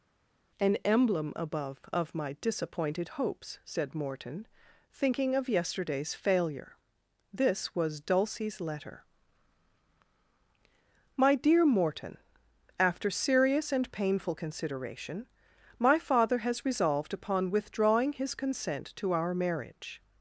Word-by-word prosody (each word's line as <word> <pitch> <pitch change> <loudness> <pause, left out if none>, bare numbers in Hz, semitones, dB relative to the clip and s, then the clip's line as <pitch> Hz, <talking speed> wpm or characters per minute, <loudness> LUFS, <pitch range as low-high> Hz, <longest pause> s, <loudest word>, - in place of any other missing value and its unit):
An 200 +1 +3
emblem 205 - +3
above 150 -4 -5
of 170 -2 -2
my 145 -4 -4
disappointed 170 -7 -3
hopes,' 280 -4 -5
said 160 -3 -4
Morton, 145 - -7 0.4
thinking 265 -1 0
of 265 -1 -1
yesterday's 170 - -1
failure. 175 -8 -1 0.6
This 230 -3 0
was 155 -3 -1
Dulcie's 195 +4 -1
letter:' 155 -3 -8 2.1
My 275 +2 +7
dear 320 +5 +5
Morton, 185 - +1 0.6
After 185 +2 +3
serious 270 +5 +3
and 255 -2 0
painful 195 -4 -1
consideration 155 - -7 0.5
my 265 +6 +6
father 250 -6 +3
has 240 +1 -2
resolved 165 - 0
upon 190 -2 -1
withdrawing 215 +5 +2
his 270 -1 -4
consent 255 - -4
to 195 -3 -2
our 170 +1 0
marriage. 180 -3 -4
190 Hz, 105 wpm, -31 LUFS, 160-250 Hz, 2.1 s, My